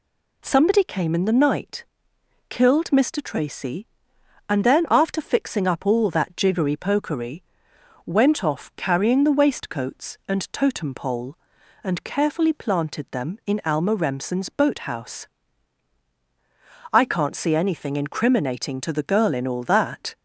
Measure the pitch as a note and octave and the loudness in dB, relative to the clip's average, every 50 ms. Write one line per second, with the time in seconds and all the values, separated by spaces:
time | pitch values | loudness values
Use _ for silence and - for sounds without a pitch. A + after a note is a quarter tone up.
0 | _ _ _ _ _ _ _ _ - - - C4 D4+ F4 G4 G4+ F#4 - - F#3+ | _ _ _ _ _ _ _ _ -6 2 4 4 4 6 4 4 2 2 -2 -2
1 | F3 D#3+ D#3+ E3+ F#3 G#3 A3+ B3+ D4 C#4+ G3 C3 - _ - - - _ _ _ | 0 0 0 0 0 2 4 4 4 4 2 0 -4 _ -16 -18 -18 _ _ _
2 | _ _ _ _ _ _ _ _ _ _ - - B3 B3 C#4 D#4 E4 - C#4+ C4 | _ _ _ _ _ _ _ _ _ _ 0 2 4 4 4 2 2 2 2 2
3 | C4 - - D4 - - - F3 D3+ C#3 - - - B2+ B2+ F#3 A3+ _ _ _ | 2 0 -4 -8 -8 -4 -4 -4 -4 -4 -6 -8 -8 -6 -6 -6 -10 _ _ _
4 | _ _ _ _ _ _ _ _ _ - G3+ G3+ G3 A#3+ C4+ E4 E4+ - A3 B3+ | _ _ _ _ _ _ _ _ _ -2 0 2 4 4 4 4 4 4 4 2
5 | D#4+ - - D#4+ - - - - _ - - G#3+ F#3 F3+ F3 - - G3 A3 A#3 | 2 2 -2 -8 -2 0 -2 -2 _ -2 -4 0 0 0 -2 0 0 0 2 2
6 | A3+ F#3 D#3+ E3 D3 - - - G3 F#3+ F3+ F3+ D#3 C#3+ D3 - - F#3+ G3+ G#3 | 2 0 0 0 -2 -2 -2 0 0 0 2 2 0 0 -2 -2 -2 -2 -2 -2
7 | G3 - D#3 A#2+ A#2+ A#2+ C3+ F3+ _ _ _ _ _ _ _ _ _ _ _ _ | -2 -4 -6 -6 -6 -8 -10 -12 _ _ _ _ _ _ _ _ _ _ _ _
8 | _ - E3 G3+ B3 D4 D4+ - - D#3+ C#3 - - - _ - - A3 F3 F3+ | _ -2 2 4 4 4 4 2 0 -2 -2 -2 -8 -20 _ -8 -2 0 2 2
9 | G3 A3+ B3 C4+ C#4+ D4+ C#4+ C#4 C#4+ D4 C4+ - - - - D3+ B2+ C3 - _ | 2 2 4 4 4 4 4 4 4 2 2 -2 -12 -8 -6 -4 -4 -4 -6 _
10 | - - - _ _ - G3 G3 - - - - C#4 C#4 - - E3 C#3+ C3 - | -16 -16 -16 _ _ -4 -4 -4 -4 -6 -4 0 0 0 0 -2 -6 -6 -6 -6
11 | - C3+ B2 A#2+ B2 C3 D#3 _ _ _ _ _ _ _ _ _ - G3 F3+ - | -6 -4 -4 -4 -6 -8 -12 _ _ _ _ _ _ _ _ _ -4 -4 -4 -4
12 | _ - - C#4+ D4 D4+ - - E4 D#4+ D4+ _ - A#3+ G3 F3 D#3+ D3+ - - | _ -6 -2 0 0 0 0 2 0 0 0 _ -2 -2 0 0 0 -2 -6 -10
13 | C#3+ _ - B2+ B2 D3+ G3 - _ - G3+ G#3 - D#3+ D3+ D#3 E3+ G3 A3 G3 | -10 _ -6 -6 -4 -6 -6 -8 _ -4 -4 -2 0 -2 0 0 0 0 0 0
14 | E3 C#3 C3+ C3+ - - F3 F#3 F#3+ - _ - - G3 - - - - B2 A#2 | 0 -2 -2 -4 -6 -4 -4 -4 -4 -6 _ 0 0 0 0 -4 -8 -8 -8 -8
15 | A#2 - - - - _ _ _ _ _ _ _ _ _ _ _ _ _ _ _ | -8 -12 -16 -16 -16 _ _ _ _ _ _ _ _ _ _ _ _ _ _ _
16 | _ _ _ _ _ _ _ _ _ _ _ _ _ - - - - - - A3+ | _ _ _ _ _ _ _ _ _ _ _ _ _ -20 -20 -20 -10 2 2 2
17 | C4 B3+ - E3+ D3+ C#3 - - - E3+ D#3 D#3 F3+ G3+ E3 - - C#3+ C#3+ D3 | 2 4 0 0 0 0 -2 -4 -2 0 2 2 2 0 -2 -4 -4 -4 -2 -2
18 | C#3+ D3 - - A3+ B3 B3+ G#3+ D3+ C3 B2+ - - - C3+ C3 - E3+ D3 D3+ | -4 -4 -4 0 2 2 2 2 2 0 -2 -4 -6 -6 -6 -6 -6 -4 -4 -4
19 | C#3+ - F#3+ G#3+ A3+ G3 C#3 B2+ B2+ C3 B2 B2 B2 - F3+ A3 F3 A#2 C3+ - | -2 0 0 2 2 2 0 -2 -2 -2 -4 -4 0 2 2 2 2 0 -6 -12
20 | - - - _ | -12 -14 -12 _